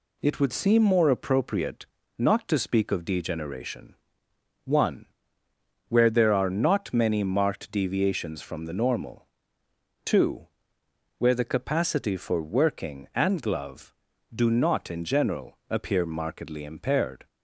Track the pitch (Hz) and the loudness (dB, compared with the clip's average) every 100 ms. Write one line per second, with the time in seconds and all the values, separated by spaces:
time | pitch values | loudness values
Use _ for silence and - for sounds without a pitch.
0 | _ _ 143 - 139 - 190 226 214 185 | _ _ -2 0 -2 0 4 4 6 4
1 | 156 123 - 135 127 98 71 - - _ | 4 2 2 0 2 -2 -2 -6 -20 _
2 | _ - 123 233 - 143 - 117 104 92 | _ -2 2 2 0 -4 2 0 2 -2
3 | 82 92 85 82 76 67 - - 57 - | -2 -4 -2 -6 -6 -8 -10 -14 -16 -20
4 | _ _ _ _ _ _ - 147 101 64 | _ _ _ _ _ _ -2 0 0 -4
5 | - _ _ _ _ _ _ _ _ 117 | -18 _ _ _ _ _ _ _ _ 4
6 | 117 113 110 104 95 98 143 196 - 117 | 6 6 4 4 2 0 2 0 0 0
7 | 113 107 98 98 101 95 - 104 95 95 | 2 2 0 2 0 -2 -4 -2 0 0
8 | 98 92 80 78 - 80 80 92 123 113 | 0 0 -6 -10 -10 -8 -6 -2 0 0
9 | 69 50 _ _ _ _ _ _ _ _ | -4 -12 _ _ _ _ _ _ _ _
10 | - 208 107 65 - _ _ _ _ _ | 0 2 2 -2 -14 _ _ _ _ _
11 | _ _ 120 123 123 131 - 156 170 143 | _ _ 2 2 0 -2 -2 -2 0 -2
12 | 110 95 - 87 78 107 156 - 82 69 | -2 -4 -2 -4 0 0 0 0 -10 -10
13 | 69 117 165 185 110 78 71 65 - _ | -8 -2 -2 -2 -2 -4 -6 -14 -20 _
14 | _ _ _ 113 117 117 160 135 - 85 | _ _ _ -2 0 2 0 -2 -4 -8
15 | 85 139 120 76 64 _ _ 110 - 95 | -2 0 0 -4 -8 _ _ -6 -2 -2
16 | 85 80 82 - 78 76 73 82 - 139 | 0 -4 -6 -8 -10 -10 -10 -8 -2 0
17 | 71 65 - _ | -2 -8 -20 _